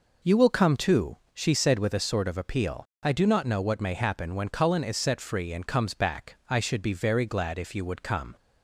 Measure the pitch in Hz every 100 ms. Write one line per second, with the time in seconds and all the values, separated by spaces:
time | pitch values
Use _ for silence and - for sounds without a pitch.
0 | _ _ 170 214 247 - 175 139 - 156
1 | 78 - _ - - 147 151 117 101 104
2 | - 113 92 85 - 135 92 64 - _
3 | 147 135 196 220 135 101 101 107 98 90
4 | 117 95 85 92 101 - 160 180 113 110
5 | - 120 - 104 85 85 90 127 110 -
6 | 90 76 - - _ 123 - 117 104 92
7 | 113 113 117 101 85 82 85 101 90 90
8 | - 95 62 - _ _